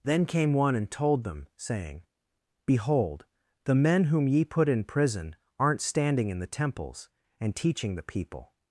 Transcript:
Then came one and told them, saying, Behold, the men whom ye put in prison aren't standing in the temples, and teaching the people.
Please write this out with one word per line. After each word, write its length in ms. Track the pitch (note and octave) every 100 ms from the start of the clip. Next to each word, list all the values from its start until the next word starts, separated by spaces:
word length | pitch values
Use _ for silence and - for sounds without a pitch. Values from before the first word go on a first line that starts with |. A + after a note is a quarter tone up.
Then 220 | C3 D#3+
came 280 | F3 E3 D#3
one 220 | C#3 C#3
and 140 | A#2+ G#2
told 340 | - D3 C#3+
them, 240 | A2 D2 D2
saying, 480 | _ - A2 D#2+ D2 _ _ _ _ _ _
Behold, 600 | - B2+ G#2+ D3 F2+ D2 - _ _ _
the 100 | -
men 300 | C3+ D3+ F3+
whom 220 | D#3+ D#3+ C#3
ye 160 | C#3+
put 240 | D#3+ E3 D3+
in 160 | A#2
prison 520 | G#2 C#3+ C#3+ G#2 D#2+ - _ -
aren't 220 | C#3 C#3+
standing 480 | - D#3 D3 C3+ G#2+
in 100 | F2+
the 80 | F#2
temples, 640 | - D3 - C#2+ A#1+ - _ _ _
and 160 | A2
teaching 400 | - E3 - G#2+
the 80 | F2+
people. 500 | - G2+ E2+ B1+ - _ _